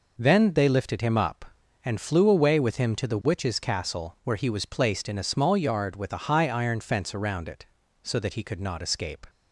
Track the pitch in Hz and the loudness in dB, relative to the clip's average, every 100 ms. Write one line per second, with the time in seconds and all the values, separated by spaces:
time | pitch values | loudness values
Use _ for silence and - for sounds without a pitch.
0 | _ - 123 196 220 156 143 131 - 104 | _ 0 4 6 6 4 4 4 0 -2
1 | 117 113 90 - - _ _ _ 127 107 | 0 2 0 -4 -20 _ _ _ -6 -6
2 | - 156 208 190 147 156 120 - 120 107 | 0 4 6 6 4 4 2 0 0 0
3 | 120 107 131 180 131 104 - 98 87 90 | -2 0 0 0 -2 -2 -2 -4 -4 -6
4 | 82 _ - 107 127 104 - - 123 95 | -8 _ -4 -2 -2 -2 -6 0 0 0
5 | - 104 - - 143 202 139 110 101 92 | -4 -6 -2 0 2 2 0 -2 -4 -6
6 | 98 90 - 151 156 120 120 113 - 110 | -8 -6 0 0 2 0 -2 -2 -2 -4
7 | 90 101 104 92 82 - - _ _ _ | -2 -4 -4 -4 -8 -14 -20 _ _ _
8 | - 123 101 - - 92 98 85 - - | -6 -4 -4 -6 -8 -6 -6 -6 -6 -6
9 | 82 69 - _ _ | -6 -10 -18 _ _